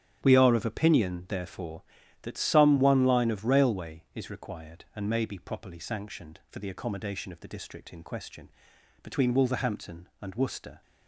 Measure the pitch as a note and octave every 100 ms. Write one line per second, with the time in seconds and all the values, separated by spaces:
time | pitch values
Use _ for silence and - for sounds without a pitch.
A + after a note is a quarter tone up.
0 | _ _ C3+ C3 C3 A#2 A2 - D#3+ D3
1 | F#2 F2+ F2+ F#2+ F2+ - E2+ D#2+ _ _
2 | _ _ A#2+ - - D#3 D3 C#3 C#3 C3+
3 | B2+ B2 A#2 G#2 A2 C#3 C3+ F#2+ E2 D#2+
4 | _ A2+ - G2+ - E2+ D#2 E2 - -
5 | G2+ A#2 A2 G2 - A2 G2+ E2 - G#2+
6 | G#2 - D#2 D#2+ _ G2+ G2 F#2 B2 G2
7 | G#2+ G2 - F2 F#2+ - - F2 - E2+
8 | - A2 - - D2 _ _ _ _ _
9 | - - B2 B2 B2+ B2 B2 G2+ - E2+
10 | F2+ _ G2 G#2 C3 - - - _ _